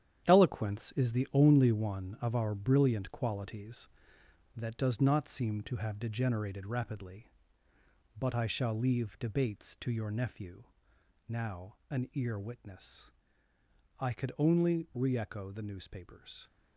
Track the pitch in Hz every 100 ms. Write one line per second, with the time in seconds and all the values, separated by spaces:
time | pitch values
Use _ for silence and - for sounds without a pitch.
0 | _ _ - 190 180 - 104 101 - -
1 | 123 120 131 139 147 143 127 107 110 95
2 | 92 107 120 117 110 101 101 139 139 110
3 | 95 - 120 101 98 107 104 120 - _
4 | - - - _ _ 113 117 120 131 117
5 | 135 147 - - 117 107 - 117 110 104
6 | 113 107 127 110 104 98 95 120 117 104
7 | 92 98 - _ _ _ _ _ _ _
8 | _ - 131 120 113 - 120 110 127 120
9 | 110 - 120 139 127 101 - - - 113
10 | 107 107 123 - 92 92 - _ _ _
11 | _ _ - 117 113 90 95 - _ 147
12 | - 147 120 107 101 123 101 90 - -
13 | - _ _ _ _ _ _ _ _ _
14 | 127 - 127 - 151 170 170 165 165 120
15 | 131 123 104 107 98 101 104 95 - 95
16 | 87 87 - - - _ _